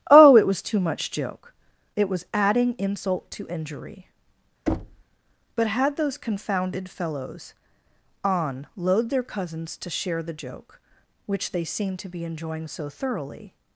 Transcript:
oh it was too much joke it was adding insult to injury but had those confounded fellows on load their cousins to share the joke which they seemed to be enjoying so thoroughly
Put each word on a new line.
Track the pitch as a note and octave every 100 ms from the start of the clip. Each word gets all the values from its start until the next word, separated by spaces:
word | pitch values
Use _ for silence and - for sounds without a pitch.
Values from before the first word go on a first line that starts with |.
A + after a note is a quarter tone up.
| -
oh | D4 D4
it | A#3+ F#3+
was | F#3+
too | - G#3
much | F3 D3 -
joke | - C3 - - _ _ _ _
it | - F#3+
was | F3+ -
adding | G#3 G3+ A3+ B3 A#3
insult | G3 G3+ G3 F#3 -
to | - G3
injury | D#3 D3+ C#3 - - - _ _ _ _ _ - - - - _ _ _ _ _ -
but | A3
had | G#3 C#4 C#4+
those | D4 -
confounded | - G3+ - F#3+ F#3 F3+ F#3
fellows | - E3+ C#3+ B2+ - - _ _ _ _ _ _ _
on | G3 F#3 D3+ C3 C#3+ -
load | F3 G3 A#3
their | C4
cousins | B3 G#3+ F3+ D#3+ E3 -
to | E3+
share | - F#3 E3
the | D#3+
joke | D#3 B2+ - - - _ _ _ _ -
which | G3 -
they | F3
seemed | E3 - G3 F#3
to | F3+
be | F3
enjoying | E3 D#3+ D#3+ D#3+ D#3+
so | - D3
thoroughly | - C4+ G#3 C#3+ - - _ _